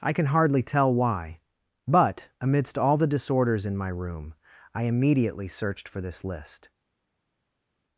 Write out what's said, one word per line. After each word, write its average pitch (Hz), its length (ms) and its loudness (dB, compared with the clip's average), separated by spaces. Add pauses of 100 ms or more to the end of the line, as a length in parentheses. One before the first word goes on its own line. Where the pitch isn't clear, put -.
I 143 120 -4
can 156 140 0
hardly 139 360 2
tell 135 300 2
why, 98 460 -2 (480)
but 139 420 2 (120)
amidst 135 380 0
all 135 180 4
the 156 100 2
disorders 127 580 0
in 98 100 -2
my 95 140 -4
room 87 460 -8 (380)
I 113 100 -4
immediately 120 640 0
searched - 420 -6
for - 100 -8
this 90 240 -8
list. 87 460 -10 (1300)